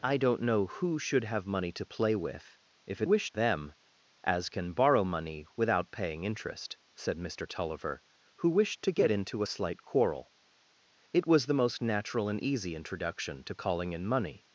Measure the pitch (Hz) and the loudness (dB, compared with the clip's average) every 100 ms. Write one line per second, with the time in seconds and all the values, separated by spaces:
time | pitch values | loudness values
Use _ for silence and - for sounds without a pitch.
0 | 127 139 131 117 120 110 95 - 180 156 | 0 2 2 2 2 2 2 -2 -2 -2
1 | - 135 107 110 95 98 90 - 101 - | 0 0 0 -4 0 -2 -2 -6 -10 0
2 | 110 110 82 85 - - _ _ - 98 | 2 2 0 -6 -16 -20 _ _ -10 -2
3 | 110 208 - 107 117 80 73 - _ _ | 2 2 2 0 2 2 -4 -14 _ _
4 | _ _ - 90 90 101 90 87 139 127 | _ _ 0 0 -2 -4 -4 2 4 6
5 | 92 82 80 78 78 - 113 95 87 - | 4 -2 -4 -10 -12 -2 2 2 0 -4
6 | 90 78 98 110 - - - - _ - | -4 -2 -4 -4 -6 -10 -12 -14 _ -8
7 | - 82 87 - 80 - 82 78 80 69 | -6 -4 -6 -6 -8 -4 -4 -2 -6 -6
8 | _ _ _ - 170 170 214 - - 170 | _ _ _ -2 2 2 2 0 -2 2
9 | 170 104 98 110 104 - 90 87 - 139 | 2 2 0 -2 -4 -2 -4 -4 -2 2
10 | 104 69 - _ _ _ _ _ _ _ | 2 0 -10 _ _ _ _ _ _ _
11 | _ 214 160 160 123 143 123 - 117 107 | _ 0 6 4 6 2 2 2 0 0
12 | - 120 104 104 139 135 95 80 78 92 | 0 -2 0 -2 -2 -2 -2 -6 -8 -4
13 | 85 - - 69 - 92 98 87 90 85 | -4 -4 -8 -8 -10 -4 -2 0 -2 -4
14 | 95 127 87 65 _ | 0 0 -2 -8 _